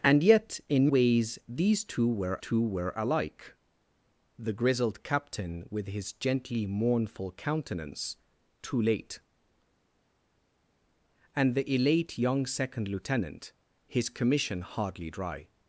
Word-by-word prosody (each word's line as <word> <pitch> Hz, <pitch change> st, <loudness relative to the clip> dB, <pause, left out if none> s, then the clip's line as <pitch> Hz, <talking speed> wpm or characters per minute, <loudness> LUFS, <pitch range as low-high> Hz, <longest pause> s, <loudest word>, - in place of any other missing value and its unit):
And 145 Hz, +2 st, +7 dB
yet 220 Hz, +2 st, +6 dB
in 140 Hz, -1 st, +5 dB
ways 120 Hz, -5 st, +4 dB
these 200 Hz, -, +2 dB
two 120 Hz, -, 0 dB
were 95 Hz, -5 st, -1 dB
two 115 Hz, -1 st, 0 dB
were 90 Hz, -5 st, -2 dB
alike; -, -, -2 dB, 0.8 s
the 115 Hz, -1 st, -3 dB
grizzled 120 Hz, -1 st, +1 dB
captain 100 Hz, -12 st, -4 dB
with 105 Hz, -1 st, -4 dB
his 100 Hz, -1 st, -5 dB
gently 125 Hz, -5 st, -2 dB
mournful 110 Hz, -2 st, 0 dB
countenance 95 Hz, -, -4 dB, 0.5 s
"Too 120 Hz, -, -2 dB
late" 110 Hz, -2 st, 0 dB, 2.1 s
and 135 Hz, -3 st, +3 dB
the 135 Hz, 0 st, 0 dB
elate 145 Hz, +6 st, +3 dB
young 125 Hz, +2 st, +1 dB
second 130 Hz, -4 st, -2 dB
lieutenant, 100 Hz, +3 st, -3 dB, 0.3 s
his 120 Hz, -1 st, -1 dB
commission 125 Hz, -7 st, +1 dB
hardly 95 Hz, -3 st, -6 dB
dry. -, -, -7 dB
120 Hz, 115 wpm, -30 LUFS, 105-135 Hz, 2.1 s, And